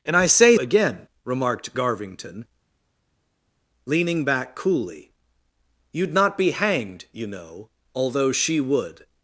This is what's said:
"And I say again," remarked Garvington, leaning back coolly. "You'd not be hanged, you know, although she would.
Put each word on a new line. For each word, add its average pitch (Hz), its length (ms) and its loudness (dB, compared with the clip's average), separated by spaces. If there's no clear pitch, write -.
"And 160 140 2
I 180 80 6
say 233 320 8
again," 135 500 0
remarked 123 500 -4
Garvington, 104 720 -6
leaning 170 380 0
back 131 320 -2
coolly. 113 560 -4
"You'd 165 200 -4
not 196 240 2
be 185 140 2
hanged, 127 640 -4
you 110 160 -10
know, 90 420 -14
although 131 380 0
she 156 320 0
would. 127 420 -2